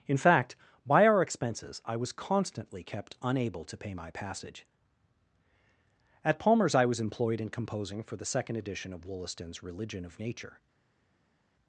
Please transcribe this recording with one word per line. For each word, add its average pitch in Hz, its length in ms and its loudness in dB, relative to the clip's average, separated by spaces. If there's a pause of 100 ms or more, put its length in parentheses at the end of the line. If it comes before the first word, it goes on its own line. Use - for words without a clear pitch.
In 139 100 2
fact, 156 380 6 (300)
by 151 200 8
our 214 160 8
expenses, - 640 -4
I 113 100 -4
was 117 160 -4
constantly 147 720 -2
kept - 380 -10
unable 120 440 -2
to - 120 -12
pay 101 160 -10
my 85 180 -10
passage. 95 540 -10 (1600)
At 156 160 2
Palmer's 214 360 4
I 127 100 6
was 120 140 0
employed 113 420 -2
in 107 80 -4
composing 107 540 -6
for - 120 -10
the 101 100 -12
second 120 300 -4
edition 98 380 -8
of 85 120 -12
Wollaston's 90 580 -10
"Religion 92 420 -8
of 87 140 -16
Nature." - 420 -10 (1080)